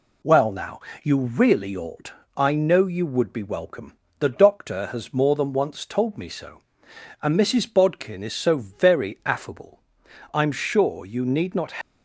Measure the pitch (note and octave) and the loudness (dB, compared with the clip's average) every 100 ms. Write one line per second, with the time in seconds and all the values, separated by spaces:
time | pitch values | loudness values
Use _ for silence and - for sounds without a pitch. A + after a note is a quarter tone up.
0 | _ _ C#3+ D#3 A2+ F#2+ E2+ - - - | _ _ 4 4 4 -2 -10 -14 -18 -8
1 | D3 C#3 B2 A#2+ B3 C3+ G2 F#2+ E2 - | 0 0 0 2 4 4 0 -6 -8 -12
2 | - - _ - C#3 D3+ D3+ F3+ F#3+ F3 | -18 -20 _ -2 0 2 4 4 2 -2
3 | E3+ B2+ A2+ A#2 G2+ F2+ E2 - C#2+ _ | -2 0 -2 -4 -6 -8 -8 -14 -16 _
4 | _ _ C#3+ B2 G3+ G3+ - F#2+ G2+ A#2+ | _ _ -4 4 4 4 -8 -8 -6 -8
5 | - B2+ C#3 C#3+ C#3+ C3+ D3 - - - | -6 0 0 2 -2 -2 -4 -8 -6 -2
6 | A3+ - F2 - - - _ _ _ - | -2 -6 -14 -14 -18 -20 _ _ _ -20
7 | - - D3 E3 G#3 B3 - F#3+ F#3 - | -20 -6 -2 2 2 0 2 4 4 0
8 | - F#2+ A2 - E3+ D3+ G2+ G2 F3+ E3 | -14 -8 -8 -2 0 0 -4 2 4 4
9 | G2+ - - B2 - - - _ _ _ | -2 -4 -4 -4 -6 -16 -18 _ _ _
10 | _ - - D3+ D3+ C3 - G#3+ E3 E2+ | _ -20 -6 -2 0 -2 -2 2 0 -2
11 | F#2 A#2+ B2+ C#3 F#3 F#3+ D#3 - - _ | -8 -4 -2 0 -2 -4 -6 -10 -16 _